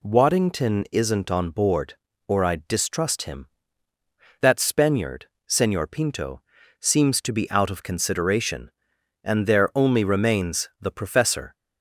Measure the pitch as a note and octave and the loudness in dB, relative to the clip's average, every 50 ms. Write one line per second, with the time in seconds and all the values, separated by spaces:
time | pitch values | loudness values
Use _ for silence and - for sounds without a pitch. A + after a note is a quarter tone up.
0 | - G#2 G#2+ A#2+ C3 D3+ F3 F#3 F#3 F3+ - - C#3 A2+ G#2 G2+ - - - G#2 | -6 4 4 6 6 6 4 2 0 0 -2 -2 -2 0 0 0 -2 0 -2 -2
1 | A2+ G#2+ A2 G2+ F2+ - F2+ F2+ F2+ E2+ D2+ - G#2 G2 F2+ D#2 C#2 - - _ | 0 0 -2 -2 -2 -2 -2 -2 -2 -2 -2 0 0 2 2 0 -2 -6 -14 _
2 | _ _ _ _ _ - G2+ G2 F#2 F2 F2 D#2 - _ A2+ G#2+ - - - - | _ _ _ _ _ -2 0 2 2 0 0 -2 -4 _ -4 -4 -4 -4 -4 -4
3 | D#3+ - - - - - C#2+ C2+ C#2 _ _ _ _ _ _ _ _ _ _ _ | -4 -4 -4 -6 -8 -12 -12 -12 -14 _ _ _ _ _ _ _ _ _ _ _
4 | _ _ _ _ _ - _ _ - C3 B2 - - - - - D3 D3+ D3 A#2+ | _ _ _ _ _ -20 _ _ 2 2 2 2 -2 -2 2 2 2 2 2 0
5 | E2+ C2+ C2 C2 - _ _ _ _ _ - - B2+ G#2+ G2+ E2+ D2 - - - | -2 -4 -8 -12 -16 _ _ _ _ _ 0 0 0 0 0 -2 -4 -4 -4 -4
6 | D#3 D3+ C3+ - D#2 C2+ C2 C2 _ _ _ _ - _ _ _ - - - D3+ | -4 -4 -4 -6 -8 -8 -10 -14 _ _ _ _ -20 _ _ _ -4 0 2 4
7 | D3 C#3 B2+ - - - A2+ A2 F#2 - - G2+ G2+ F#2+ G2 - - - F#2 E2+ | 4 4 2 0 -4 -4 -4 -4 -4 0 0 0 0 0 -2 -10 -8 -8 -6 -4
8 | - - F#2+ E2+ E2+ F#2 G2+ A#2 - - D2 B1+ B1 - _ _ _ _ _ _ | -2 -2 -2 0 0 0 0 0 -2 -4 -8 -8 -12 -16 _ _ _ _ _ _
9 | _ _ _ _ _ - G#2+ G#2+ G2+ G2+ G#2+ G2+ G2 - _ C#3 C3+ C3+ B2+ A#2 | _ _ _ _ _ -2 -2 0 2 4 4 4 4 2 _ 2 2 2 2 2
10 | G#2 F#2+ G2+ G2 G#2+ A2+ A2 G2+ F2+ E2+ D#2+ - - - _ _ G2+ G2 _ - | 2 2 0 2 2 2 0 0 -2 -2 -4 -6 -8 -8 _ _ -10 -10 _ -8
11 | G#2+ - - B2+ A#2 - - - B1+ - _ _ _ _ _ _ | -10 0 2 2 2 2 -2 -6 -10 -14 _ _ _ _ _ _